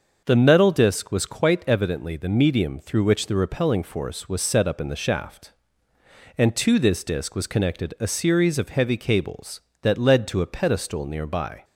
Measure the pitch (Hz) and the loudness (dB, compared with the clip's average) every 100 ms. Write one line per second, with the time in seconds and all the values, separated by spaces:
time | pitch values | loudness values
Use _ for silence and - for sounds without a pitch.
0 | _ _ - 120 131 165 196 156 107 - | _ _ 0 4 6 6 6 4 2 2
1 | - 98 - - 156 175 - 110 95 80 | -6 -6 -6 -2 0 0 0 0 0 -4
2 | 76 80 90 107 147 123 78 67 - 113 | -8 -8 -2 2 2 2 -2 -6 -4 0
3 | 101 104 - 101 92 - 165 104 82 82 | 2 0 0 -2 -2 -2 0 0 -4 -8
4 | 65 - - 92 - 120 90 78 73 71 | -8 -10 -8 -6 0 0 0 -4 -6 -6
5 | - 82 - - - _ _ _ _ _ | -4 -4 -6 -18 -20 _ _ _ _ _
6 | _ - - - 113 - - 233 117 87 | _ -20 -14 0 2 2 2 4 2 0
7 | - 76 - 98 - 113 92 - 85 - | -4 -6 -6 -8 -4 -2 -2 -4 -10 -6
8 | 110 - 170 170 175 143 95 - 120 117 | -6 -2 0 2 2 0 -4 0 2 0
9 | - 104 80 50 - - _ _ 107 104 | 2 0 0 -12 -16 -18 _ _ -2 2
10 | 123 131 107 95 85 - 175 98 - 82 | 4 4 2 -2 -4 -2 -2 -2 -4 -8
11 | 69 78 78 87 64 - _ | -6 -6 -6 -6 -6 -10 _